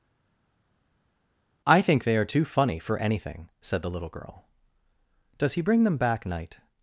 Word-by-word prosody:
I 165 +4 +8
think 160 - +2
they 115 -1 +2
are 105 - +2
too 150 +2 +1
funny 130 -12 0
for 110 +4 -3
anything," 85 -7 -5
said - - -2
the 90 - -6
little 85 -2 -8
girl." - - -17 0.9
Does 145 -1 0
he 175 - -2
bring 225 +5 +4
them 185 -10 +2
back 115 -4 -1
night 85 -2 -9
115 Hz, 160 wpm, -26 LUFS, -, 0.9 s, I